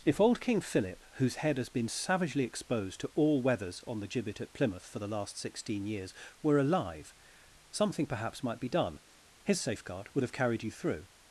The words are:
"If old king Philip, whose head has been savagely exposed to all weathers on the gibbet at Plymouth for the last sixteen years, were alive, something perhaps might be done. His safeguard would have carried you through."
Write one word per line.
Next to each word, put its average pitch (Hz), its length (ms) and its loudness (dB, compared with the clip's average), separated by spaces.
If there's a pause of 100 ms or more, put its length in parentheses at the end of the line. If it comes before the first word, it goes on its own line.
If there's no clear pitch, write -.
"If - 160 4
old 226 220 6
king 220 200 2
Philip, 95 420 0 (120)
whose 127 220 2
head 151 200 0
has 123 120 -4
been 117 200 0
savagely 156 560 0
exposed - 560 -4
to 143 140 -4
all 151 280 4
weathers 104 420 0
on 117 140 -6
the 101 80 -6
gibbet 104 340 -4
at - 120 -8
Plymouth 101 340 -2
for - 140 -10
the 101 80 -6
last 104 320 -6
sixteen 101 480 -6
years, 98 260 -6 (300)
were 147 160 6
alive, 135 560 0 (560)
something 180 340 0
perhaps - 380 -4
might 117 180 -4
be 123 80 -4
done. 104 320 0 (420)
His 196 160 2
safeguard 95 560 -6
would 143 60 4
have 123 120 -2
carried 120 300 0
you 110 80 -4
through." 92 360 -4 (240)